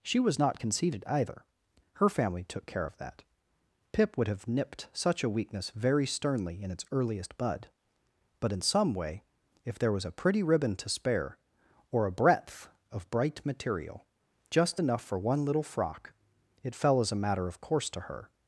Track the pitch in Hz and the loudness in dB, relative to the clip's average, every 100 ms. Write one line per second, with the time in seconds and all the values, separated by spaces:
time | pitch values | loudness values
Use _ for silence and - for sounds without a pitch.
0 | - 247 240 143 143 - 113 - 175 117 | 0 2 2 4 2 2 -4 0 -2 -2
1 | - 147 117 - _ _ _ _ _ - | -2 0 0 -4 _ _ _ _ _ 2
2 | 202 - 107 90 92 - - 95 80 - | 4 4 0 -2 -6 -10 -6 -4 -4 -6
3 | - - _ _ _ _ _ _ _ - | -12 -12 _ _ _ _ _ _ _ 0
4 | 208 - 107 101 - 123 135 - - - | 2 2 0 -2 -2 -2 -2 -10 -12 -2
5 | 175 - 127 107 104 101 - 107 123 147 | 0 0 0 -2 -4 -6 -8 -2 2 2
6 | 135 - 147 127 87 87 95 87 - 135 | 0 -2 0 0 -2 -6 -8 -8 -4 -2
7 | 120 104 90 - 123 78 - _ _ _ | 0 -2 -8 -4 -4 -4 -8 _ _ _
8 | _ _ _ _ 113 98 - 202 196 92 | _ _ _ _ -2 0 2 2 2 0
9 | 78 92 _ _ _ _ - - 117 101 | -4 -6 _ _ _ _ -10 0 2 2
10 | 90 - 180 208 170 160 135 92 101 - | -2 0 2 2 4 4 2 -2 -6 -4
11 | 127 107 69 - _ _ _ _ _ 120 | 0 0 -2 -10 _ _ _ _ _ 0
12 | 101 92 143 165 - - - _ _ 110 | 0 4 4 4 0 -18 -20 _ _ -12
13 | - 117 151 - 143 131 131 92 73 - | -4 0 0 -2 -8 -4 -4 -4 -6 -12
14 | _ _ _ _ _ 160 170 - 151 120 | _ _ _ _ _ 2 2 2 0 0
15 | - 95 104 143 143 151 151 - 87 - | 0 -2 0 0 2 0 -2 -2 -2 -4
16 | - _ _ _ _ _ 127 - 147 131 | -18 _ _ _ _ _ -10 2 4 4
17 | 107 104 101 95 90 - - 156 - 90 | 4 0 0 0 -2 -6 -2 -2 -2 -8
18 | - 64 - _ | -10 -12 -14 _